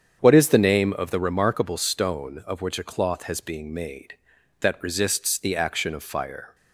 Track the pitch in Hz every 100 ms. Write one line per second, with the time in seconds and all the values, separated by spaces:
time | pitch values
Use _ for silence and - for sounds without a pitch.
0 | _ _ 123 151 151 117 98 101 98 90
1 | 90 92 90 92 104 117 95 85 - -
2 | 95 78 67 69 - 95 92 - - -
3 | 92 87 - 82 - 80 76 82 82 67
4 | - - _ _ _ _ 101 - 92 87
5 | 101 - - - 98 85 80 - 85 78
6 | - 73 67 67 - _ _